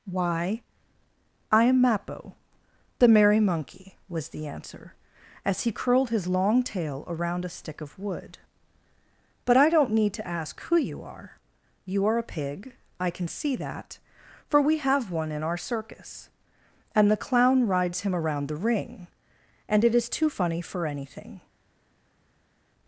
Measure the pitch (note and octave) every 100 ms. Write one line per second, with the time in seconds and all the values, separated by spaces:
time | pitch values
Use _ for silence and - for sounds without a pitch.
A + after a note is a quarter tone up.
0 | - F3+ F3 E3 F3 A3+ _ _ _ _
1 | _ _ _ _ _ A3 A#3+ C4 B3 G#3+
2 | - - - - _ _ _ _ _ _
3 | A#3+ G#3+ G#3 G#3+ G#3 E3 - - - _
4 | _ E3+ D3+ D#3 D3+ D3+ - - F3 -
5 | _ _ - - G3+ F#3+ A#3 - - B3
6 | C4+ A3 F3 F#3 F#3+ B3 B3 G3 D#3 C#3
7 | - D#3+ E3+ F3 F3 - - - D3 -
8 | G3+ E3+ E3+ - _ _ _ _ _ _
9 | _ _ _ _ - B3 D4+ D#4+ B3+ A3
10 | G#3 - - F3 D#3 - - E4+ G#3+ C#3+
11 | - - G3 - _ _ _ _ - G3
12 | G3+ A#3 A#3 E3 C#3 D3+ B3+ - _ _
13 | F#3 - F3 - D4 A#3+ C#3+ C#3+ - -
14 | _ _ - - _ D4 C#4+ D#4 C4+ C#4
15 | G#3 E3+ D#3 D3+ D#3 F3 - A#3+ - -
16 | - - - _ _ _ _ _ _ G#3+
17 | G#3 G#3+ - B3 B3 C4 A3+ F#3 F3+ F3
18 | G3+ F3+ D#3+ D3 C#3+ D3+ G#3+ A3+ - -
19 | F3 _ _ _ _ _ - G#3+ A3+ A#3+
20 | - - D#4 - F3 E3 - F3+ D#3+ C#3+
21 | C3+ - - F#3 _ _ _ _ _ _
22 | _ _ _ _ _ _ _ _